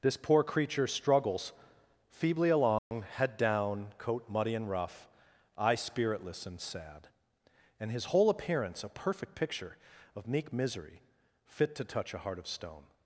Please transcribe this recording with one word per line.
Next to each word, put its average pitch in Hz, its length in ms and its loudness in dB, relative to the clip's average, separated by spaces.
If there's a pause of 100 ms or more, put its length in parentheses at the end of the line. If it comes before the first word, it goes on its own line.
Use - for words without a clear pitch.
This 135 160 4
poor 151 260 6
creature 143 440 0
struggles 117 640 2 (560)
feebly 165 400 2
along, 117 540 4
head 120 340 -2
down, 104 640 0
coat 117 280 -4
muddy 110 280 0
and 110 120 -4
rough, 90 400 -4 (500)
eye 110 180 4
spiritless 107 720 -4
and 90 120 -12
sad, 76 500 -12 (720)
and 110 120 -4
his 117 140 -4
whole 202 240 6
appearance 156 540 -2
a 104 60 -10
perfect - 460 -4
picture - 420 -6 (380)
of 104 120 -10
meek 151 240 -2
misery, 117 500 -4 (440)
fit 151 300 0
to - 100 -6
touch - 300 -4
a 92 40 -8
heart 92 200 -6
of 87 80 -14
stone. 78 380 -12 (200)